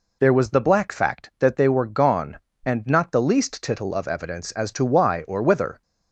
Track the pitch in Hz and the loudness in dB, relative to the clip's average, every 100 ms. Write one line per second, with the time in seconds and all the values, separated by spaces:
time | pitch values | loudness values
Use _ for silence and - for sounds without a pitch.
0 | _ _ 135 127 117 135 117 196 190 - | _ _ 4 4 2 0 4 2 0 -2
1 | 92 - - _ 131 - 135 131 117 107 | -4 -4 -16 _ 0 2 2 2 -2 0
2 | 143 95 73 - _ _ 127 117 110 156 | 2 2 -4 -14 _ _ -4 -4 0 0
3 | 170 123 127 262 - - - 113 101 92 | 2 0 2 0 0 -8 -6 -6 -4 -6
4 | 85 85 85 87 - - 110 - 127 156 | -4 -6 -6 -10 -8 -6 -6 -2 2 2
5 | 143 85 82 95 135 190 - - _ _ | 2 -2 -4 -2 0 0 -2 -8 _ _
6 | _ | _